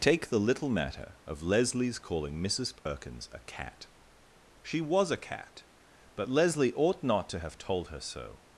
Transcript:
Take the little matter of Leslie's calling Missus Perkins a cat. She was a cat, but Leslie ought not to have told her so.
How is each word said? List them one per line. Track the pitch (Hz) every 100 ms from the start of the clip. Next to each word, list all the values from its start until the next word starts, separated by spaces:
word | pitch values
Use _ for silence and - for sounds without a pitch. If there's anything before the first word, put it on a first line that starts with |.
Take | 147 165 -
the | 113
little | 107 135 147
matter | 101 67 - - - -
of | 76
Leslie's | 82 104 123 123 123 117
calling | - 85 73 78
Missus | 95 - 127
Perkins | - 76 69 - 60 -
a | -
cat. | - - 62 - - - - - - - - -
She | - 156
was | 156 185 185
a | 123
cat, | - - - - - - - - -
but | - 107
Leslie | 135 175 147 123
ought | 127 160 190
not | 135 104 -
to | 95
have | 80 -
told | - 92 82
her | 76
so. | - 69 55 - -